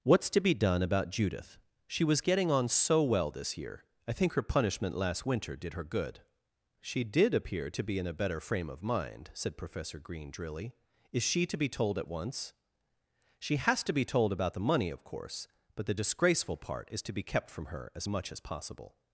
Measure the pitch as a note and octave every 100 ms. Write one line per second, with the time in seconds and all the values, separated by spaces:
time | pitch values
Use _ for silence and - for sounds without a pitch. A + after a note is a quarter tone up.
0 | B2+ F#3 - G3 F3+ A2 G2+ F2+ F2+ G2
1 | F2 F#2+ G2 - - - _ _ _ -
2 | D#3 D3+ - F#3+ F3 C#3 B2 - - D#3+
3 | C#3+ G2+ D2+ C2+ C#2 - C2 G1+ _ _
4 | - - F3+ - - C#3+ G#2+ - F#2+ C#2+
5 | F#2+ F2+ C3 A#2+ - C#2+ E2+ F#2 D#2 A2
6 | C#2+ - _ _ _ _ _ _ - C3
7 | A#2 C#3+ A3 C3 - F2+ D2 - G#2 F#2+
8 | F2+ D#2 G2+ D#2+ - G2+ D#2+ C#2 G2+ A#2
9 | C2 A1 - - G2 D#2+ E2+ F2+ D#2+ D2+
10 | D2 E2 D2 - E2 D#2 A#2 - _ _
11 | _ B2 - F3 F3 D#3 C#3+ - G#2+ F#2
12 | C#2+ E2 G2 - - _ _ _ _ _
13 | _ _ _ _ - D3 A3+ B3+ - D3
14 | B2 B2+ G#2+ F#2 F2+ - A2 D#3+ F2+ C2+
15 | - - - - - _ _ - G#2 G2+
16 | G#2 - F3 D#3+ - D#2 - B1+ - A2
17 | - G2+ - C3+ - - D#2 D2 B1 E2
18 | G2+ G2+ - D#2+ - D2+ - - G1+ _
19 | _